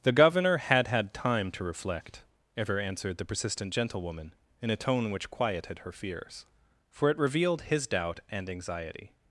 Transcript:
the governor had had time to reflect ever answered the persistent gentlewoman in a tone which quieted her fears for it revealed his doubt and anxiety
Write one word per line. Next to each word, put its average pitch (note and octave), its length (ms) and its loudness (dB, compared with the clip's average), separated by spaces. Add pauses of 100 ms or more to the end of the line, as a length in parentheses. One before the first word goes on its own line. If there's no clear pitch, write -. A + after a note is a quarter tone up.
the C3 80 6
governor E3+ 460 6
had B2+ 300 4
had A2 260 0
time A2 380 0
to - 120 -8
reflect E2+ 600 -6 (340)
ever G#2 220 -2
answered F#2+ 380 -4
the F2+ 80 -6
persistent G2+ 460 -4
gentlewoman E2+ 640 -4 (260)
in A#2 120 -2
a A2 40 4
tone A#2+ 360 0
which G2 180 -4
quieted F2+ 500 -2
her F2+ 120 -10
fears - 560 -10 (420)
for C#3+ 220 2
it D3+ 60 0
revealed D#3+ 460 2
his D3 220 0
doubt E2+ 340 -2 (100)
and F#2+ 200 -6
anxiety F2 640 -8 (160)